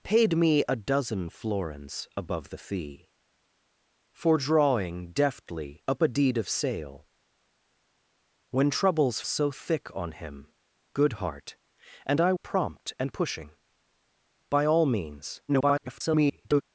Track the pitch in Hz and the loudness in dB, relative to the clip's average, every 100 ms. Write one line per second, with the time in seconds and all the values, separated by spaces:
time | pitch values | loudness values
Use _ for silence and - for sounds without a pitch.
0 | - 220 220 165 165 147 - 127 101 139 | 2 4 6 4 4 4 2 -2 0 0
1 | 131 101 85 - 110 101 82 73 71 - | 0 -4 -4 -4 -2 -2 -2 -6 -10 -12
2 | - - 87 87 73 - - 98 73 71 | -8 -8 -4 -6 -6 -14 -6 -6 -6 -12
3 | _ _ _ _ _ _ _ _ _ _ | _ _ _ _ _ _ _ _ _ _
4 | _ _ 165 156 135 160 147 120 90 87 | _ _ 2 2 4 4 4 2 0 -6
5 | 87 87 143 - - 82 71 73 - 139 | -6 0 0 0 -10 -8 -8 -8 -6 0
6 | 156 123 139 117 101 - 139 95 71 69 | 0 2 2 2 -2 -4 -2 -4 -8 -14
7 | _ _ _ _ _ _ _ _ _ _ | _ _ _ _ _ _ _ _ _ _
8 | _ _ _ _ _ 127 143 - 190 160 | _ _ _ _ _ 0 0 2 0 2
9 | 131 - - - 147 135 - 160 - - | 0 0 -8 -2 -4 -4 -4 -4 -4 -8
10 | 85 80 80 71 69 _ _ _ _ - | -8 -8 -12 -12 -18 _ _ _ _ 0
11 | 147 107 87 71 - - _ _ - - | 0 0 -6 -6 -16 -20 _ _ -20 -12
12 | - 143 175 185 - 190 110 76 - - | -2 2 2 0 -2 -2 -2 -6 -14 -6
13 | 135 - 165 - 73 _ _ _ _ _ | -6 -4 -6 -6 -12 _ _ _ _ _
14 | _ _ _ _ _ 143 151 160 151 110 | _ _ _ _ _ 0 4 4 4 2
15 | 80 71 - - - 139 139 143 - - | -2 -10 -14 -14 0 2 2 0 -4 -6
16 | - 156 147 - _ 147 _ | 0 2 2 -2 _ 0 _